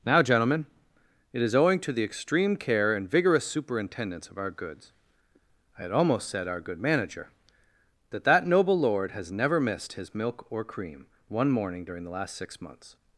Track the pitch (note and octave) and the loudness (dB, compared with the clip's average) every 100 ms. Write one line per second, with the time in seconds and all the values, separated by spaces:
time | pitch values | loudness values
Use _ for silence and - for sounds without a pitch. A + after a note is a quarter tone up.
0 | - D#3+ B2+ A#2 A#2 D#3 D3 _ _ _ | 4 4 6 4 4 0 -4 _ _ _
1 | _ _ _ B2 A#2 B2 E3+ F#3+ - A#2 | _ _ _ -2 2 6 4 4 -2 -2
2 | G#2+ - - D#3+ G3 G3+ - A2 G#2+ G#2 | -4 -6 -2 0 2 0 0 2 2 0
3 | F#2+ D#3+ F3+ D#3 - D3+ C#3 A#2 G2+ - | 2 2 4 2 0 -6 -4 -4 -4 -6
4 | G#2+ E2+ - F#2+ G2 E2+ F2 C#2+ - _ | -8 -8 -12 -8 -8 -8 -12 -12 -20 _
5 | _ _ _ _ _ _ _ - F2+ A2+ | _ _ _ _ _ _ _ -12 -2 2
6 | E3+ A2 - G2 F2+ F2+ E2+ F2 C3 D3+ | 2 2 -2 -6 -4 -6 -8 -4 0 0
7 | F#2 - - _ _ _ _ _ _ _ | -2 -8 -14 _ _ _ _ _ _ _
8 | _ G#2 - E3+ F3 F3+ F#3+ F#3 C3 G2+ | _ -2 4 4 6 4 4 4 4 2
9 | F#2+ G#2 E2+ G2 C#3 E3 B2 F2+ - - | -2 -6 -8 -2 2 2 0 -2 -8 -12
10 | F2+ G#2+ A#2 - - A2 A2+ - F2 C#2 | -10 -4 -6 -6 -8 -8 -6 -8 -10 -12
11 | C#2 _ _ G#2+ C#3 B2 G2 F2+ E2 F2 | -20 _ _ -2 0 0 -2 -6 -10 -10
12 | F2 F2+ G2 - F#2 - E2 B1+ - - | -8 -8 -8 -8 -12 -12 -16 -16 -20 -20
13 | _ | _